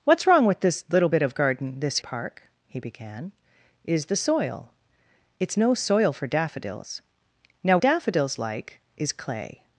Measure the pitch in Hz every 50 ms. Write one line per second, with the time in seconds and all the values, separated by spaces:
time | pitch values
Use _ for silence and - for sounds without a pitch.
0 | _ 285 330 339 - 370 359 311 247 208 180 - - 185 165 - - - - 185
1 | 175 160 151 156 151 127 - - 147 135 131 - 135 131 131 135 143 143 - -
2 | - - - 117 139 - _ - _ _ _ _ _ _ - 135 117 117 - -
3 | 110 107 107 110 156 196 _ _ _ _ _ _ _ _ _ _ _ - 165 156
4 | 147 - 196 190 - - 311 311 185 131 117 92 - - _ _ _ _ _ _
5 | _ _ _ _ _ _ _ _ 185 - - 202 220 240 254 - - - 202 214
6 | 220 170 135 - 147 123 139 151 165 151 - 135 - 104 95 110 - - - -
7 | _ _ _ _ _ _ _ _ _ _ _ _ - 185 185 175 - 262 302 -
8 | - 233 170 160 139 135 - - 113 110 107 120 - - - _ _ _ _ -
9 | 151 143 - - - - 120 110 78 - - _ _ _ _